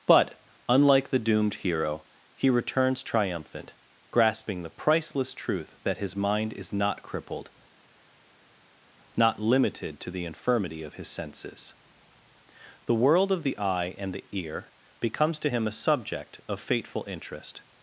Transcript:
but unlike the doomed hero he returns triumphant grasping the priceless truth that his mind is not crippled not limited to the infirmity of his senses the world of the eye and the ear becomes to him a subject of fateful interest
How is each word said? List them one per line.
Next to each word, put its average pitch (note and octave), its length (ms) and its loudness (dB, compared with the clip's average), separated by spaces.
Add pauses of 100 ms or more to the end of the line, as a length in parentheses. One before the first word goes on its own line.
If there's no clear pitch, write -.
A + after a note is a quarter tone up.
but - 360 6 (260)
unlike C3+ 420 6
the C3 100 2
doomed G#2+ 360 2
hero D#2+ 500 -2 (300)
he C3+ 140 2
returns C3 540 2
triumphant F2 720 -2 (360)
grasping G#2+ 540 2
the E2 120 -10
priceless D3+ 580 0
truth F2+ 500 -4
that F#2+ 160 -2
his G2 160 -4
mind G#2+ 380 0
is - 200 -8
not G2+ 300 0
crippled - 460 -8 (1700)
not A2+ 240 2
limited G#2+ 600 0
to F2+ 100 -8
the F2+ 140 -6
infirmity F2 560 -2
of D#2 140 -10
his E2+ 140 -10
senses - 640 -8 (1120)
the A#2+ 100 2
world D#3+ 360 4
of F3 120 -2
the C#3+ 140 -2
eye F#2 400 -2
and F#2+ 160 -6
the G2 180 -8
ear E2+ 400 -6 (280)
becomes D3+ 400 -2
to D3 100 -2
him A#2 200 0
a G#2+ 60 -2
subject - 760 -4
of G2 120 -4
fateful A#2 460 -4
interest - 560 -12 (200)